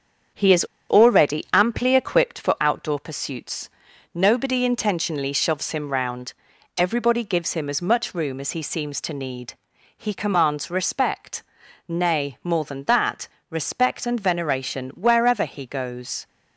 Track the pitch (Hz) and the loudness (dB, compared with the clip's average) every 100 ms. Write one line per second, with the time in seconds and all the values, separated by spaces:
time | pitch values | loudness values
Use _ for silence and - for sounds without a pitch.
0 | _ _ _ - 196 175 - _ _ 208 | _ _ _ 0 4 4 2 _ _ 6
1 | 233 202 147 156 - 185 226 226 254 262 | 8 8 4 0 2 4 4 2 2 2
2 | 254 170 - - - - 151 - - 147 | 4 2 2 -2 -2 2 0 0 -2 -4
3 | - 147 - 127 - - - _ _ - | -6 -10 -8 -8 -8 -12 -12 _ _ -20
4 | _ 170 190 233 254 254 247 240 214 170 | _ 2 2 2 0 0 0 0 0 -2
5 | - 147 135 139 - 156 - 151 147 135 | -2 -2 -2 -2 -2 -2 -2 -6 -2 -2
6 | 127 123 123 - _ _ _ - 180 233 | -2 -6 -12 -16 _ _ _ -2 0 2
7 | 240 240 214 175 165 165 147 143 175 233 | 2 0 0 -2 -2 -4 -4 -4 0 0
8 | - 175 147 131 139 165 156 165 147 143 | 0 -4 -4 -4 -6 -6 -6 -6 -6 -6
9 | - 143 131 123 120 - _ _ _ _ | -8 -6 -6 -8 -10 -16 _ _ _ _
10 | 214 196 208 180 160 147 - 180 - - | -6 -4 0 2 2 0 -4 -4 -4 -2
11 | 233 - - - _ _ - - - 170 | -2 -2 -10 -14 _ _ -20 -20 -6 -2
12 | 175 156 143 127 175 165 151 139 139 185 | 0 0 -2 -6 -2 -2 -2 -6 0 2
13 | 131 - - _ _ 160 - - 254 - | 2 -4 -16 _ _ -6 -6 0 0 0
14 | 240 240 190 170 165 135 135 135 127 160 | -4 -2 0 0 -2 -2 -4 -8 -8 -2
15 | 214 233 240 240 160 - 131 139 127 123 | 2 4 2 0 -4 -6 -8 -6 -6 -8
16 | 123 - - _ _ | -10 -10 -12 _ _